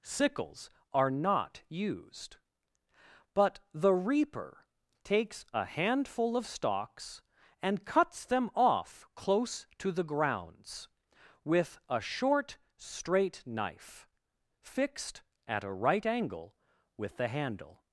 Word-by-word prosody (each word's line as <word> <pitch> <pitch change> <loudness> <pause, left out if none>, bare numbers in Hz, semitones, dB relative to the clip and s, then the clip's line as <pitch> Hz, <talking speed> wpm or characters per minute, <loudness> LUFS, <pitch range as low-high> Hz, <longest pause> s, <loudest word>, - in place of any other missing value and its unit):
Sickles 285 +1 -1 0.2
are 135 0 +5
not 170 +9 +1
used, 190 +6 -6 1.0
but 200 -1 +4
the 190 +5 +6
reaper 275 +11 0 0.4
takes 210 +1 +1
a - - 0
handful 235 - +1
of 250 -3 0
stalks - - -4 0.4
and 195 +2 0
cuts 335 +1 +3
them 250 -3 +2
off 245 +1 +3
close 210 +4 0
to 195 - -1
the 185 0 -1
grounds 145 - -2 0.6
with 170 +3 +2
a - - 0
short, 285 +2 +1 0.2
straight 190 +1 0
knife, 110 -6 -7 0.5
fixed 280 +1 -3 0.2
at 105 -3 -2
a 100 - -6
right 190 - +3
angle 220 - -2 0.4
with - - -7
the 125 -1 0
handle. 135 -6 -5
195 Hz, 110 wpm, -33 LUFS, 145-240 Hz, 1.0 s, the